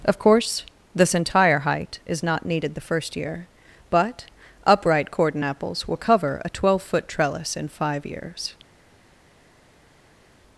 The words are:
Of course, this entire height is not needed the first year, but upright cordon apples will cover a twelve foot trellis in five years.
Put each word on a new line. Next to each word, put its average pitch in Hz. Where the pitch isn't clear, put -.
Of 196
course, -
this 175
entire 170
height 147
is 160
not 165
needed 160
the -
first -
year, 165
but 190
upright 170
cordon 151
apples 143
will 165
cover 175
a 170
twelve 190
foot -
trellis 151
in 151
five 147
years. -